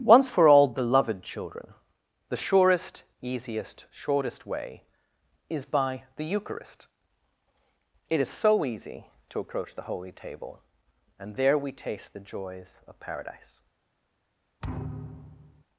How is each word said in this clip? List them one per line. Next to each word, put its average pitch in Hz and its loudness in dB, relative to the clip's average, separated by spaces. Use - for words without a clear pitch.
Once - 8
for 170 6
all, 143 10
beloved 120 2
children, - -12
the 127 -4
surest, 185 2
easiest, 117 -6
shortest 139 -4
way 67 -8
is 147 -4
by 131 -2
the 156 -6
Eucharist. - -8
It 160 0
is 127 0
so 214 2
easy 104 -8
to 113 -4
approach 95 -6
the - -12
holy 92 -8
table, - -14
and 104 -10
there 135 2
we 139 -4
taste 117 -10
the 101 -10
joys 95 -10
of - -20
Paradise." - -12